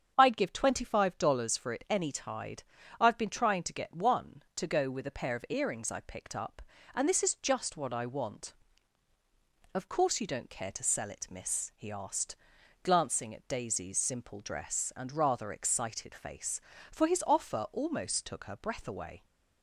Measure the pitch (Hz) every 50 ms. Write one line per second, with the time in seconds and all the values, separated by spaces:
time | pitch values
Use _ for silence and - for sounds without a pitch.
0 | _ _ _ - 262 262 233 - 196 175 - - - 269 262 - 247 - - 214
1 | 196 185 - _ 180 151 135 123 117 113 - - - 123 117 - - - 214 196
2 | 170 147 131 - - 120 110 110 107 107 107 - - _ _ - - - - -
3 | 233 233 226 - 226 196 - - 247 214 202 180 170 - - - - - - 165
4 | 185 247 233 123 69 71 - - - _ _ - 190 160 175 156 139 135 127 131
5 | 120 139 _ - 165 135 120 120 - _ - 262 294 220 127 113 110 - - 95
6 | - - - - _ - - 107 110 - _ - - - - - - - - -
7 | 277 320 381 - - 370 - _ - - 269 240 - - - 160 139 127 120 120
8 | 120 123 127 143 123 104 101 - - - - _ _ _ _ _ _ _ _ _
9 | _ _ _ _ _ _ _ _ _ _ _ _ - _ _ 190 - _ - -
10 | 359 359 - - 226 170 143 120 - - - - - 95 - - - - - -
11 | 110 101 - _ - - 92 92 - - - - - - _ _ - 104 104 101
12 | 98 95 - - - - - _ _ _ - _ - - _ _ _ 185 180 175
13 | 156 - - - 131 110 107 - _ _ 139 127 123 113 107 101 90 95 95 -
14 | - - 131 123 120 - - 101 104 - 87 73 - - - - - - - -
15 | 127 127 139 156 156 139 123 - 113 104 85 - - - - - 120 113 - -
16 | - - - - - 143 143 - - - - - _ - - - - - - -
17 | 311 320 359 - - - 285 320 - - - 113 107 - - 226 277 349 302 131
18 | 95 - - - - - 98 - - - 101 - - 214 220 - - - 104 90
19 | 82 80 - 82 _ _ _ _ _ _ _ _